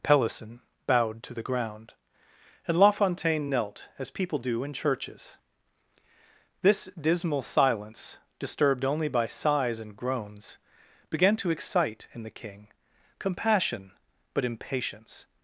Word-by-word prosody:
Pelisson 120 -4 +2 0.3
bowed 115 -3 +2
to - - -8
the 115 -1 -7
ground, 115 -4 -4 0.7
and 165 - +1
La 200 +3 +9
Fontaine 170 -7 0
knelt 115 -7 -2
as 135 -3 -4
people 175 -7 -2
do 120 0 -2
in 145 +1 -7
churches. 135 -1 -3 1.2
This 195 -1 +6
dismal 160 -2 +1
silence, 110 -4 +1 0.2
disturbed 135 -3 +1
only 150 +3 +1
by 120 -5 +1
sighs 130 -3 +1
and 105 -2 -11
groans, 105 -3 -5 0.5
began 185 +6 +4
to 185 - -1
excite 165 - 0
in 115 - -10
the 110 - -9
king, 105 -2 -13 0.5
compassion, 185 - 0 0.4
but - - 0
impatience. 120 -2 -5
130 Hz, 125 wpm, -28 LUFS, 115-160 Hz, 1.2 s, La